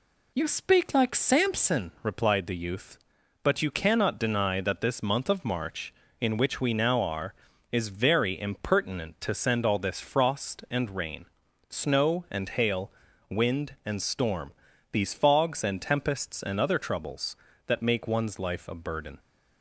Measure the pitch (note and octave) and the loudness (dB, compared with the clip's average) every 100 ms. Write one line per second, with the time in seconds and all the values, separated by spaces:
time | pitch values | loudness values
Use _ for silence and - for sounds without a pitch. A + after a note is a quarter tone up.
0 | _ _ _ - D#4 - - F#4 F4+ C#4 | _ _ _ -2 0 -2 4 4 6 2
1 | B3+ - - C#4 G4 - - D3+ F2 - | 2 0 2 4 4 0 0 0 -2 -4
2 | A2 - A2 G2+ F2+ F2 E2+ F#2+ - - | -6 2 4 4 0 -4 -4 -4 -8 -20
3 | _ _ _ _ C#3+ C#3 D3+ - G3+ A3+ | _ _ _ _ 0 0 -2 0 2 4
4 | F#3+ G#2 A2+ G#2+ G2 F#2+ G2 G2 A#2 - | 2 2 0 2 2 2 0 0 -2 -2
5 | G#2 A2 C3 G3 A2+ F2 D#2+ - - _ | 0 0 0 -2 0 -2 -4 -8 -12 _
6 | _ _ A2+ G#2+ C3+ - B2+ A2 A#2 B2+ | _ _ 0 2 0 0 -2 2 2 2
7 | F2+ D#2+ F2+ - _ _ _ A#2+ A2 G2 | 0 -2 -6 -10 _ _ _ -4 -4 0
8 | B2+ E3 G2+ F2 G2+ G2 - G3 F#3+ F#2 | 2 4 0 -2 -6 -6 2 2 2 -8
9 | D#2+ - - G2+ C3 A#2+ A2+ G2+ F#2+ - | -8 -8 -6 -2 0 2 2 2 0 -4
10 | - C#3 B2+ C#3 - - - B2 A#2 F#2+ | -2 2 2 0 -10 -14 -6 -4 -2 -4
11 | D#2+ D2 - _ _ _ _ - D3+ C#3 | -6 -8 -16 _ _ _ _ -6 0 2
12 | D3 F3 - G2 F#2+ - A2+ F#2+ G2 _ | 2 0 -4 -6 -4 0 2 0 -6 _
13 | _ _ _ G2 A#2+ C3+ D3 - G#2+ G2+ | _ _ _ 0 2 0 -4 -8 -6 -4
14 | - - A#2+ F2+ D2+ - _ _ _ A2 | -4 -2 0 0 -6 -14 _ _ _ -2
15 | G2 - D3 D3 E3 D3+ G#2 F#2+ - C#3+ | -2 4 4 6 2 -2 -4 -4 -2 0
16 | - C#3 - - - G2 C#3+ F3+ - F2+ | 0 -4 -8 -10 -4 -2 0 -2 -2 -6
17 | D2+ C#2 - - - _ - B2 A#2 A#2 | -6 -8 -10 -10 -20 _ -4 0 0 0
18 | - A2+ A2+ G2+ F2+ F2 - E2+ E2 D#2+ | 0 -2 -2 -4 -4 -4 -8 -10 -6 -8
19 | D2+ D2 _ _ _ _ | -8 -16 _ _ _ _